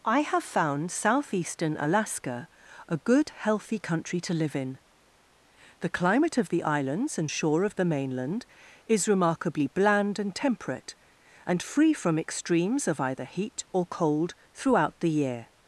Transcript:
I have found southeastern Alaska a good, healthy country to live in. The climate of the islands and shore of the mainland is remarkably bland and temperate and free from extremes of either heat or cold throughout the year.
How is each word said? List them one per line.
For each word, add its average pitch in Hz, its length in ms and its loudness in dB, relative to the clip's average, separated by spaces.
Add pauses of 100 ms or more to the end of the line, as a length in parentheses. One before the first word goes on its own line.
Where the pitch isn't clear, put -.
I 240 180 2
have 320 220 0
found 156 460 0
southeastern 185 880 -2
Alaska 147 720 -2 (420)
a 165 80 -2
good, 262 320 2
healthy - 480 -2
country 170 440 -4
to 180 120 -4
live 156 220 -2
in. 131 240 -6 (1000)
The 175 80 -2
climate 240 500 2
of 202 100 0
the 170 140 0
islands 151 560 0
and 151 120 -2
shore 160 360 0
of 208 100 -4
the 190 80 0
mainland 135 640 -2 (420)
is 220 220 2
remarkably 165 580 2
bland 202 500 2
and 202 160 -4
temperate - 600 -4 (500)
and 180 160 0
free 311 320 4
from 170 240 0
extremes 180 680 0
of 156 140 -2
either 131 240 -2
heat - 480 -6
or 180 140 0
cold 156 480 0 (180)
throughout 208 480 2
the 170 100 2
year. 131 380 -2 (180)